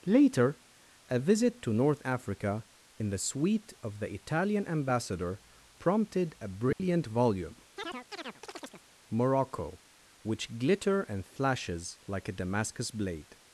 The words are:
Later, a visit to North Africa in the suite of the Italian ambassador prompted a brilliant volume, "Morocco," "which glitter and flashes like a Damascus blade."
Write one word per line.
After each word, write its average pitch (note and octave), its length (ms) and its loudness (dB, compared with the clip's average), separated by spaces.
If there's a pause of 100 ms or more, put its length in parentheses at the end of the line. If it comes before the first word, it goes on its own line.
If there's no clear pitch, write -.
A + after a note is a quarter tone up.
Later, G3 540 6 (500)
a B2+ 100 2
visit A3 420 4
to A#2 120 0
North C#3 320 4
Africa A2 600 -2 (340)
in G#2+ 120 -2
the G2 80 -2
suite G3 640 -2
of G#2 160 -8
the G#2 140 -6
Italian F#3+ 560 -2
ambassador A#2+ 720 -2 (400)
prompted F#3 600 0
a G#2+ 80 -8
brilliant D3 580 0
volume, G#2+ 560 0 (1500)
"Morocco," B2 720 0 (420)
"which A2+ 380 -4
glitter G3 440 2
and G2 220 -6
flashes B2 840 -4
like G2 220 -6
a G#2 40 -6
Damascus G2 580 -4
blade." F#2 460 -6 (160)